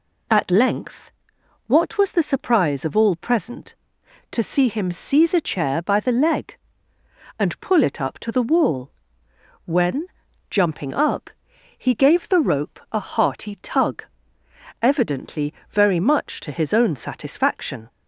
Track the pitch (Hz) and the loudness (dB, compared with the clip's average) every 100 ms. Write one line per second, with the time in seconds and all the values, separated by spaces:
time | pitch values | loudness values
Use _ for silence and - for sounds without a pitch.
0 | _ _ _ 214 - 185 254 135 - - | _ _ _ 0 2 2 2 0 -8 -18
1 | - _ _ _ _ _ - 277 339 - | -20 _ _ _ _ _ 0 2 2 -2
2 | 403 - - 269 - 226 165 143 160 185 | 0 0 0 -4 0 2 2 0 -2 2
3 | 220 170 - 240 - 117 - _ _ _ | 2 0 -2 -2 -2 -14 -14 _ _ _
4 | _ _ _ - - - 254 220 185 175 | _ _ _ -4 -2 0 0 0 -4 -4
5 | - 285 320 349 - - 143 143 175 202 | 0 2 2 0 -2 -2 0 0 0 0
6 | 254 240 311 220 - - _ _ _ _ | 0 0 0 0 -6 -20 _ _ _ _
7 | _ _ - - 190 - - 359 156 - | _ _ -20 -2 -2 -2 0 2 2 0
8 | 135 - - 254 240 330 269 131 127 _ | -6 -4 -4 -2 2 2 2 -2 -8 _
9 | _ _ _ _ _ _ - 170 175 254 | _ _ _ _ _ _ -2 0 0 -2
10 | 359 _ _ _ _ - 170 - 135 - | -8 _ _ _ _ 0 0 -2 -6 0
11 | 202 - - _ _ _ _ _ 254 240 | 0 -2 -8 _ _ _ _ _ -2 4
12 | 269 339 - 359 233 143 147 - - 214 | 4 4 2 0 2 0 -4 -10 -6 -6
13 | - - 160 131 214 202 - 277 185 - | -4 0 0 0 -10 -12 -4 0 0 -2
14 | - _ _ _ _ _ - - 240 285 | -16 _ _ _ _ _ -20 -2 0 2
15 | 208 135 - - 147 - _ 208 208 175 | -2 -4 -6 -6 -6 -6 _ 2 2 2
16 | 208 302 - - - 143 151 214 233 151 | 2 0 -2 -10 -8 -4 0 2 0 -2
17 | - - - - 277 - - 120 113 _ | -8 -8 -10 -2 -2 -2 -10 -10 -14 _